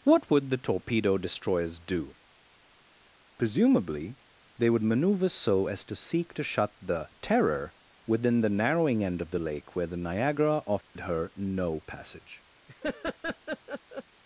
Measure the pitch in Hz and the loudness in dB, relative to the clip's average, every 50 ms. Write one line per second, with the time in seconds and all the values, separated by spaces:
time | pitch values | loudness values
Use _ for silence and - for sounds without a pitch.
0 | _ 277 320 330 - - 156 143 139 135 131 123 - - 101 90 - - - 110 | _ 6 6 6 6 4 2 2 4 2 -2 -2 0 -2 -2 -2 0 0 0 2
1 | 104 101 98 95 90 90 - - - 107 95 87 85 82 82 85 - - 95 85 | 4 4 2 2 0 -4 -6 -4 0 0 2 2 0 -2 -6 -10 -6 -2 -2 -2
2 | 73 65 - - - - - - - - - _ _ _ - - _ _ - - | -2 -6 -12 -20 -20 -20 -20 -20 -20 -20 -20 _ _ _ -20 -20 _ _ -20 -20
3 | - - - - - - - - 127 110 104 151 226 262 269 165 92 82 76 73 | -20 -20 -20 -20 -20 -20 -4 -2 -2 0 4 4 4 6 6 4 2 0 -4 -6
4 | 78 101 131 - - _ _ - - - _ - 120 117 117 113 110 110 113 123 | -6 -8 -10 -14 -20 _ _ -20 -20 -20 _ 2 4 4 4 4 4 2 2 4
5 | 160 196 208 185 185 180 - - - 117 98 95 98 78 101 - - - 104 - | 4 2 2 2 0 -2 -2 0 0 2 4 4 2 0 -2 -6 -8 -8 -8 -8
6 | - - - 170 170 - - - 143 - - - 104 - - _ 95 90 90 80 | -6 -2 -2 -2 -2 -4 -6 -6 -6 -2 0 0 -2 -2 -4 _ -4 -4 -2 -2
7 | 76 - - - - - 208 247 202 90 76 69 71 - - - _ - - - | -4 -10 -12 -14 -4 0 2 2 2 2 0 -2 -4 -8 -12 -20 _ -20 -20 -14
8 | - - 113 113 120 123 120 117 110 107 101 101 110 127 156 170 165 147 120 107 | -2 0 0 2 2 2 2 2 2 2 2 2 0 2 2 2 2 2 2 0
9 | 101 92 87 82 87 80 90 87 82 78 76 73 - - - 90 87 82 87 87 | 0 -2 -2 -4 -4 -4 -4 -4 -4 -4 -6 -6 -10 -6 -4 -4 -4 -2 -4 -6
10 | 87 85 87 101 123 147 147 143 151 151 151 151 - - 104 95 - _ - - | -4 -4 -2 0 -2 -2 0 0 0 0 0 -2 0 -2 -2 -2 -2 _ -16 -12
11 | - 90 87 80 82 98 - 95 101 98 95 92 92 85 80 78 - - - - | -6 -4 -2 -2 -2 -4 -6 -6 -4 -4 -2 -2 -2 -2 -4 -4 -8 -12 -16 -12
12 | - - - 82 - - - - - - _ - - - - - - 302 - - | -12 -12 -14 -14 -16 -20 -20 -20 -20 -20 _ -20 -20 -20 -20 -8 -8 -8 -8 -6
13 | - 302 - _ - 330 - _ - - 294 - - - 277 - _ _ - 269 | -10 -10 -10 _ -10 -10 -10 _ -10 -10 -10 -10 -10 -12 -12 -12 _ _ -16 -16
14 | - - _ - - | -16 -16 _ -20 -20